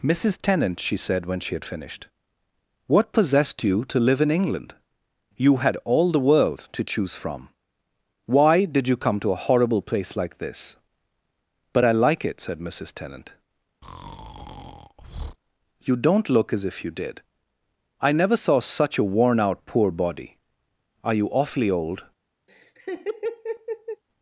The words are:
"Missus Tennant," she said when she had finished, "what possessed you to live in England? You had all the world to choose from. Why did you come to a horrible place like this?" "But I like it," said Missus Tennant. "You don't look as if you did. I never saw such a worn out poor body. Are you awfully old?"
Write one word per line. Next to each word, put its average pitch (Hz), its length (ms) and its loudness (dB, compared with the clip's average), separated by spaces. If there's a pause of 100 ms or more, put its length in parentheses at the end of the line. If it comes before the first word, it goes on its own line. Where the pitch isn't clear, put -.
"Missus 170 320 2
Tennant," 123 440 0
she - 180 -4
said 92 300 -2
when 92 120 -4
she - 140 -6
had 80 100 -6
finished, - 460 -12 (800)
"what 175 260 2
possessed 147 500 2
you 104 220 2
to - 140 -2
live 127 200 2
in 147 120 2
England? 151 420 -2 (640)
You 135 200 6
had 123 280 2
all 160 260 2
the 147 140 2
world 127 480 4
to 113 100 -4
choose 98 300 -4
from. 69 360 -10 (760)
Why 156 400 4
did 135 220 0
you 127 100 2
come 104 220 0
to 101 120 0
a 90 120 -4
horrible 120 400 2
place 101 320 -4
like 90 220 -4
this?" - 400 -8 (960)
"But 123 140 4
I 117 80 4
like 120 320 2
it," - 160 -6
said 82 200 -8
Missus 85 340 -8
Tennant. 69 400 -14 (2500)
"You 127 160 0
don't 170 340 2
look 117 220 2
as 98 120 -2
if - 200 -6
you 87 60 -4
did. 80 320 -10 (800)
I 143 120 2
never 185 240 2
saw 147 240 4
such - 380 -2
a 104 120 0
worn 117 280 4
out 101 280 0
poor 104 260 2
body. 82 460 -6 (680)
Are 113 100 0
you 104 140 0
awfully 127 420 0
old?" 87 360 -4 (2250)